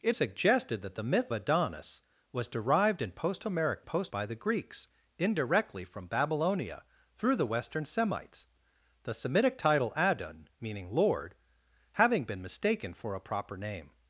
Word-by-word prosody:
It 235 +1 +3
suggested 225 - +3
that 95 -2 -9
the 110 - -5
myth 245 - +1
Adonis - - 0 0.3
was 120 -3 -3
derived 145 - +3
in 110 -6 -2
post 170 - -3
Homeric 165 -8 -1
post 175 +3 -3
by 100 -6 -4
the 115 - -6
Greeks 215 - -3 0.3
indirectly 190 - +1
from 90 0 -13
Babylonia 160 - 0 0.3
through 260 +5 +3
the - - +1
Western 120 +7 -3
Semites, 225 +4 -2 0.6
the - - -5
Semitic 260 -1 +2
title 150 -7 +4
"Adon", 85 - 0
meaning 105 -5 -8
"lord", - - +2 0.6
having 225 - +5
been 100 -4 -7
mistaken 210 - -1
for 105 -4 -7
a 95 - -6
proper 100 -1 -5
name. 95 -7 -8
145 Hz, 150 wpm, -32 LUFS, -, 0.6 s, having